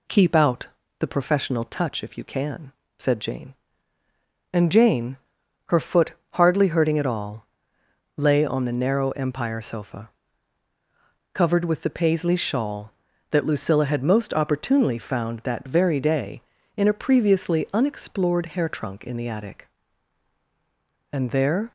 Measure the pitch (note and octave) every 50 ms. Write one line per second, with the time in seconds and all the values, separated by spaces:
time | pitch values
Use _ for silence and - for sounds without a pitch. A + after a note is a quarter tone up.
0 | _ _ - G#3 F#3+ E3+ - D#3+ D3+ C3+ B2 - - - _ _ _ _ _ _
1 | - - - C#3+ C3 - D#3 C#3 - - C3+ A#2 A#2 _ - - F3+ D3+ - -
2 | - A2+ - - A2 - - C3+ C#3 D3+ C3 - D#3 C3 _ _ _ _ _ _
3 | - C3+ B2 A2 - - A#2+ - - C3+ - _ _ _ _ _ _ _ _ _
4 | _ _ _ _ _ _ _ _ _ _ - F3 F3 E3 E3 G#3+ A#3+ A#3 D#3 A#2+
5 | A#2 B2 C3+ _ _ _ _ _ _ _ _ _ _ - E3+ D#3+ - - - F3
6 | D#3+ - - _ _ _ - - F3 F3 F3+ G3+ G3 F3+ D#3 E3 D#3 D#3 D3+ D3+
7 | C#3 C3 A#2 G#2+ G#2 G#2 G#2+ A2 _ _ _ _ _ _ _ _ _ _ _ _
8 | _ _ _ - C#3+ D3 C#3+ C#3+ D#3 - - C3 B2+ B2 A#2+ B2 B2+ C3 C#3 C#3
9 | C3+ C3+ - - C3+ C3 B2 - A#2+ A2+ A2+ A2+ A2 - - A2 G#2 - - -
10 | A2 - _ _ _ _ _ _ _ _ _ _ _ _ _ _ _ _ _ _
11 | _ _ _ _ _ _ _ - F3+ D3+ F3 F3 E3 E3 D#3+ - - D3 - -
12 | F3 D#3+ E3 D#3 - E3+ F3 F3 - - - B2+ A2+ G#2 G#2 G#2 G#2 G#2+ _ _
13 | _ _ _ _ _ _ - D3 - D3+ D3+ C#3 - - D#3+ D3+ D3 C3 D3 C3
14 | B2+ D3+ F#3+ A#3 A3 - - D#3 D3+ - D3 C#3+ - - C4+ C#4+ B3 C#3 A#2+ A#2
15 | - - C#3 A#2+ A#2 A2+ A#2 A2+ _ B2+ A#2+ - - C3 C3 E3+ F#3 F3+ D#3 C#3
16 | B2+ D3+ D#3+ C#3+ G#2+ G2+ G#2+ A#2 _ _ _ _ _ _ _ - G3+ G#3 G#3 -
17 | - - C4 B3+ G#3+ G#3 G3 F#3 - - E3 D#3 - - - A3 C4 D4 - -
18 | - - _ G3+ F#3 F3 F3 F3 E3+ E3 - F#3 E3+ D#3 - - - G2 F#2+ G2+
19 | - - B2 A#2 A#2+ A#2+ A2+ G#2+ G#2 G2 - - - _ _ _ _ _ _ _
20 | _ _ _ _ _ _ _ _ _ _ _ _ _ _ _ _ _ _ _ _
21 | _ _ - C#3 C3 A#2+ B2+ C3+ C3+ C#3 D#3+ G3 A3+ A#3